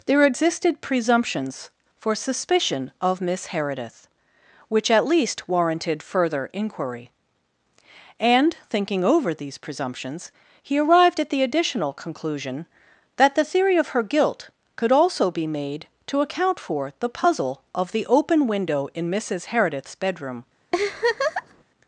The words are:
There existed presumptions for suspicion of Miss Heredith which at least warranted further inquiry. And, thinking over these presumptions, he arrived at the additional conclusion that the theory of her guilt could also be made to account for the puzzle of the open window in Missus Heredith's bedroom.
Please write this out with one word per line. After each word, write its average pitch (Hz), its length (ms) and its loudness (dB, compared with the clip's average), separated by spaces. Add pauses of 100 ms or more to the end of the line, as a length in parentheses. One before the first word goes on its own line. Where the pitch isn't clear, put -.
There 285 180 6
existed 330 560 0
presumptions 233 880 0 (260)
for 214 200 -2
suspicion 247 760 -2 (100)
of 185 200 0
Miss 180 280 -4
Heredith 139 600 -6 (640)
which 220 200 0
at 214 140 6
least 277 440 0
warranted 165 520 0
further 160 520 -2
inquiry. 135 580 -8 (1080)
And, 247 360 4 (140)
thinking 196 340 -2
over 233 300 2
these 143 240 -10
presumptions, 135 720 -8 (320)
he 285 160 -2
arrived 349 400 6
at 302 120 -2
the 269 120 0
additional 247 500 0
conclusion 147 760 -8 (480)
that 277 180 6
the 302 100 2
theory 370 340 2
of 302 120 0
her 233 140 0
guilt 214 460 0 (260)
could 233 160 0
also 277 380 4
be 165 160 -4
made 147 420 -6 (200)
to 277 120 0
account 349 400 -2
for 143 400 -4
the - 80 -2
puzzle 143 540 -2 (120)
of 180 180 -4
the 220 160 -2
open 302 380 4
window 165 480 -2
in 170 140 -4
Missus 190 380 -4
Heredith's 170 500 -2
bedroom. 147 480 -6 (1400)